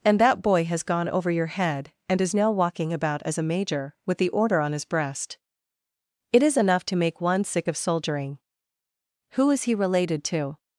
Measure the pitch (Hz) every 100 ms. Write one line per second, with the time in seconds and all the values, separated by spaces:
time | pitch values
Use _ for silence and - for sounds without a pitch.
0 | 214 208 240 - 202 185 165 170 - 170
1 | 170 185 175 170 160 185 175 139 139 _
2 | - 185 185 202 214 202 175 - 160 165
3 | 156 147 - 156 160 175 196 147 139 _
4 | - 180 180 - 220 175 147 147 - 165
5 | 143 139 - - _ _ _ _ _ _
6 | _ _ _ 247 302 277 196 180 - 180
7 | 165 - 175 185 202 170 165 156 - 165
8 | 156 147 139 139 _ _ _ _ _ _
9 | _ _ _ - 277 277 - 214 190 185
10 | 175 156 - 160 139 147 _